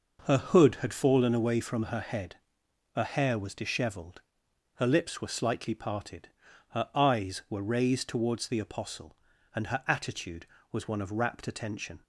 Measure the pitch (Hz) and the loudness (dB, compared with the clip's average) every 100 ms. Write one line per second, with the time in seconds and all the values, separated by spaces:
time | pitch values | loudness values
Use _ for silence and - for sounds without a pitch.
0 | _ _ - 139 - 185 143 - 123 - | _ _ 2 2 6 8 8 6 -6 2
1 | 139 131 123 117 117 117 - 120 107 113 | 4 6 4 4 2 0 0 -4 -2 -4
2 | - 113 90 - _ _ _ _ _ - | -4 -8 -8 -14 _ _ _ _ _ -4
3 | 110 - 135 113 98 - 110 - 120 98 | -2 0 0 0 -4 -8 -6 -2 -2 -4
4 | 82 - _ _ _ _ _ _ 123 160 | -14 -18 _ _ _ _ _ _ 2 2
5 | - - 107 - 117 123 - 110 117 104 | 0 -8 -8 -2 0 0 -4 -6 -4 -6
6 | - 87 - _ - - _ 117 - 143 | -8 -16 -18 _ -20 -20 _ -6 -2 4
7 | 139 120 95 95 _ 104 101 120 127 127 | 4 4 -2 -8 _ -6 -2 0 2 0
8 | - 120 117 117 - 117 101 - 101 - | -2 -2 0 -2 -2 -4 -4 -8 -8 -12
9 | 78 _ _ _ _ 110 107 127 - 143 | -14 _ _ _ _ -6 -4 -4 0 -2
10 | - - - 82 - - _ 113 - 104 | -2 -8 -10 -12 -14 -20 _ -8 -4 -4
11 | 95 107 120 - - - 113 104 - 85 | -4 -2 -2 -2 -10 -8 -8 -8 -10 -14